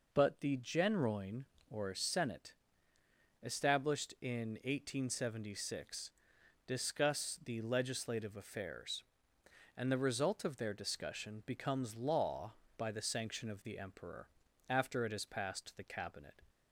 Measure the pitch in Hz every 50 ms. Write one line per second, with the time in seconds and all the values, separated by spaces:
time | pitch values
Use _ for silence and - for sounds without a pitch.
0 | _ _ _ 147 143 143 - _ - 143 139 127 123 - - 160 180 214 220 190
1 | 135 113 107 101 98 95 107 123 135 _ _ - - _ 131 107 101 95 92 -
2 | - - - 185 165 123 85 69 _ - - _ _ _ _ _ _ _ _ _
3 | _ _ _ _ _ _ _ _ - - - - - 143 143 139 135 151 147 -
4 | - - - _ - 127 123 117 113 110 110 104 - 127 143 139 - - - 139
5 | 131 123 - - 131 120 110 113 104 104 101 - - - 113 87 73 - - -
6 | - - _ _ _ _ _ _ - - _ _ _ - 131 123 - - - -
7 | 147 147 143 - - - - - - - 117 113 110 113 123 127 127 127 127 -
8 | - - 117 110 107 104 101 104 95 - - 113 98 85 67 60 60 - - -
9 | - _ _ _ _ _ _ _ _ - - - - - _ - 123 131 131 127
10 | 135 135 120 113 143 175 220 - - 180 135 - 117 107 101 - - - - -
11 | - 76 - - - 107 107 107 - - 123 - - 143 135 135 127 110 107 113
12 | 120 143 160 151 104 80 69 69 90 110 - - - _ _ - 113 110 104 107
13 | - - - 120 113 107 - - - 110 107 101 - 113 98 - 98 95 - -
14 | - 87 - 62 - _ _ _ _ _ _ _ _ - 127 131 127 - - 127
15 | 117 110 107 101 - _ - 110 101 95 95 - - - - - 95 - - -
16 | 90 85 - 82 71 - - - - - _ _ _ _